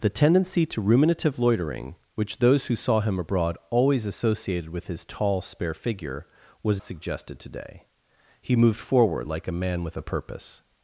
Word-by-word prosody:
The 105 Hz, -, +3 dB
tendency 170 Hz, -, +4 dB
to 115 Hz, -, -4 dB
ruminative 145 Hz, +7 st, +4 dB
loitering, 100 Hz, -, 0 dB, 0.2 s
which 105 Hz, 0 st, -4 dB
those 130 Hz, +3 st, +5 dB
who 120 Hz, -, 0 dB
saw 110 Hz, -2 st, +2 dB
him 100 Hz, -3 st, -1 dB
abroad 85 Hz, -1 st, -1 dB
always 125 Hz, -2 st, +3 dB
associated 100 Hz, -6 st, -1 dB
with 85 Hz, +1 st, -7 dB
his 85 Hz, -2 st, -5 dB
tall, 100 Hz, -3 st, -1 dB
spare 85 Hz, -2 st, -4 dB
figure, 80 Hz, -, -6 dB, 0.4 s
was 105 Hz, -2 st, +1 dB
suggested 85 Hz, -4 st, -7 dB
today. -, -, -12 dB, 0.6 s
He 125 Hz, -, 0 dB
moved 115 Hz, -2 st, +5 dB
forward 115 Hz, -, +2 dB
like 80 Hz, +3 st, -6 dB
a -, -, -2 dB
man 90 Hz, 0 st, -3 dB
with 85 Hz, 0 st, -7 dB
a -, -, -5 dB
purpose. -, -, -7 dB
105 Hz, 165 wpm, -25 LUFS, 85-120 Hz, 0.6 s, those